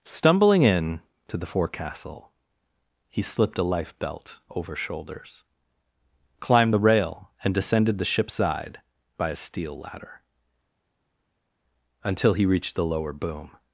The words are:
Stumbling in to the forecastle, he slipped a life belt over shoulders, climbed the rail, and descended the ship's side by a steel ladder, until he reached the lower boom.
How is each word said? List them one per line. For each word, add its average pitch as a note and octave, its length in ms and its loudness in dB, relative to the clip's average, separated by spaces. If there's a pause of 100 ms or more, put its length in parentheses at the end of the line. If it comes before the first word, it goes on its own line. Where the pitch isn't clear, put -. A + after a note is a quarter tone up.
Stumbling F#3+ 600 4
in E2 380 4 (260)
to - 100 -6
the F2 80 -4
forecastle, D2+ 840 -6 (760)
he - 120 -4
slipped - 380 0
a F#2 40 0
life F2 360 -4
belt D#2 400 -10 (100)
over E2 260 -8
shoulders, - 680 -10 (960)
climbed A#2 340 4
the G#2+ 80 2
rail, G#2 520 2 (120)
and G2+ 100 2
descended A2 440 2
the F#2 80 -4
ship's - 280 -2
side D#2 480 -4 (380)
by E2 140 -2
a D2+ 60 -6
steel D2+ 420 -6
ladder, - 440 -16 (1800)
until G2 300 2
he G2 120 2
reached F#2 300 0
the F2 80 0
lower D#2+ 280 -2
boom. D2+ 400 -8 (220)